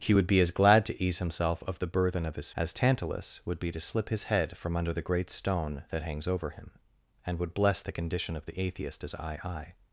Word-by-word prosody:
He 105 - +4
would 100 -3 +5
be 95 -2 +6
as 90 -1 +5
glad 100 +4 +8
to 110 -4 -1
ease 90 -1 +2
himself 85 -1 0
of 95 -1 -4
the 90 -2 -4
burthen 90 -2 +1
of 80 -2 -5
his - - 0
as 85 0 0
Tantalus 130 0 +1
would 90 -1 -4
be 85 0 -4
to 80 - -6
slip 110 +6 0
his 110 -1 0
head 95 -8 0
from 85 0 -4
under 85 -1 -1
the 85 - -3
great 90 0 -1
stone 80 -7 -1
that 80 -1 -4
hangs 75 0 -5
over 90 -5 -1
him, - - -16 0.6
and 90 -1 -3
would 90 -1 -4
bless 100 -2 +3
the - - -7
condition 85 0 -3
of 75 - -10
the - - -11
atheist 95 0 -4
as - - -2
I 80 -1 -7
I. 85 -5 -8
90 Hz, 250 wpm, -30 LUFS, 80-95 Hz, 0.6 s, glad